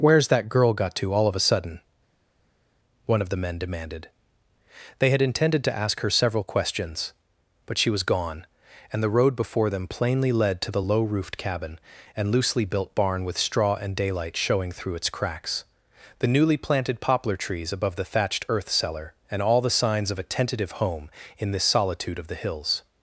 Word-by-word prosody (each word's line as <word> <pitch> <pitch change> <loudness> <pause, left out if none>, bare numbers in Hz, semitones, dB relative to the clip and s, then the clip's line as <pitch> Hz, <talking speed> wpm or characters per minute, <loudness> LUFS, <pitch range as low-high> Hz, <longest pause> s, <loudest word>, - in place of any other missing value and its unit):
"Where's 150 -3 +7
that 115 -4 +3
girl 120 -1 +5
got 100 -4 -3
to 95 0 -2
all 105 +1 +4
of 100 - +1
a 95 - +4
sudden?" 85 -2 +1 1.3
one 110 -2 +2
of 95 - -4
the 95 -2 -2
men 85 -1 -5
demanded. 80 -3 -8 0.9
They 135 - +6
had 135 +1 +3
intended 150 +3 +2
to - - +1
ask 105 -1 -1
her 105 - -1
several 110 -1 +3
questions; 80 -3 -2 0.5
but - - -7
she - - +4
was 100 -4 +1
gone, 85 -2 -2 0.5
and 110 - -2
the 110 - +2
road 125 +5 +4
before 115 -2 0
them 95 -2 -5
plainly 130 +2 +1
led 105 -6 +1
to - - -2
the 100 - 0
low 105 +3 +1
roofed 105 -4 -3
cabin, 85 -4 -6 0.4
and 105 -1 -2
loosely 125 -1 +2
built 95 0 -4
barn 95 -2 0
with 90 - -5
straw 105 -3 +2
and 100 -2 -6
daylight 90 -4 -3
showing 90 -2 +1
through 90 -1 -7
its 85 - 0
cracks, - - -4 0.5
the - - +1
newly 150 +5 +4
planted 130 -5 -1
poplar 125 -6 +1
trees 85 -3 -5
above 100 -2 -2
the - - -4
thatched - - -1
earth - - -1
cellar, 80 0 -1 0.2
and 100 0 -2
all 115 +3 +5
the 125 0 -1
signs 105 -4 +2
of 100 - -5
a 95 - -5
tentative 120 -6 -3
home 80 -8 -2 0.3
in 100 -2 -3
this 95 -1 -1
solitude 90 -2 +2
of 85 - -9
the - - -9
hills. 75 0 -1
100 Hz, 195 wpm, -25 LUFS, 90-120 Hz, 1.3 s, Where's